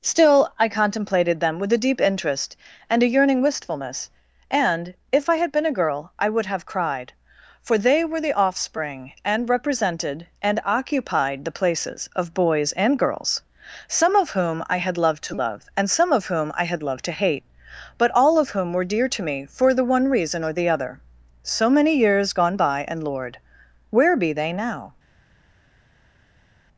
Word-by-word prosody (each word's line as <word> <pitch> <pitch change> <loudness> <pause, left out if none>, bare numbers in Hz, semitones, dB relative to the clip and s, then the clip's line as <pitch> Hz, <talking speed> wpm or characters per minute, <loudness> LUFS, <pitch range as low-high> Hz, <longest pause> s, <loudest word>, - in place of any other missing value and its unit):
Still, 290 -4 +6
I 225 - +4
contemplated 200 -5 0
them 165 0 -1
with 200 +2 -3
a 235 - +5
deep 260 +3 0
interest 170 -8 -1 0.3
and 235 +1 +3
a 245 - +4
yearning 270 0 +4
wistfulness, 290 0 -3 0.4
and 180 -11 0 0.2
if 280 +4 +2
I 335 - +5
had 335 0 0
been 300 +2 0
a 310 -4 0
girl 155 -2 -2
I 205 - +1
would 220 0 -1
have 190 -2 -5
cried; 140 -9 -4 0.5
for 230 -3 +1
they 270 +10 +3
were 325 0 -4
the 310 -2 0
offspring, 155 - -2
and 220 +4 0
represented, 195 - -1 0.2
and 205 +2 0
occupied 205 - -1
the 165 - -5
places, 170 0 -2
of 175 -3 -4
boys 160 -5 +1
and 220 +10 +1
girls - - -1 0.5
some 345 +5 +3
of 395 -4 +4
whom 165 -4 -2
I 180 - +1
had 180 0 -3
loved 160 -3 0
to - - -7
love, 110 -3 -5
and 195 0 +1
some 340 -1 +3
of 235 -9 +2
whom 160 -4 -2
I 175 - +1
had 170 -3 -4
loved 135 -3 -5
to 175 -3 -4
hate, 160 -6 -1 0.5
but 240 0 +3
all 290 +6 +5
of 300 -3 +2
whom 185 -3 -3
were 180 0 0
dear 215 +7 0
to 230 - -3
me 140 -4 -4
for 260 - +2
the 255 0 +1
one 260 +1 +2
reason 170 - 0
or 160 - -2
the 175 +2 -1
other, 140 -6 -2 0.4
so 220 - +1
many 295 +3 +5
years 200 -5 +3
gone 175 +1 +1
by 140 -5 +1
and, 165 -1 -7
Lord, 135 -4 -6 0.5
where 290 +11 +5
be 160 -3 0
they 155 +2 -2
now! 215 +7 -6
195 Hz, 180 wpm, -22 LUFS, 165-255 Hz, 0.5 s, Still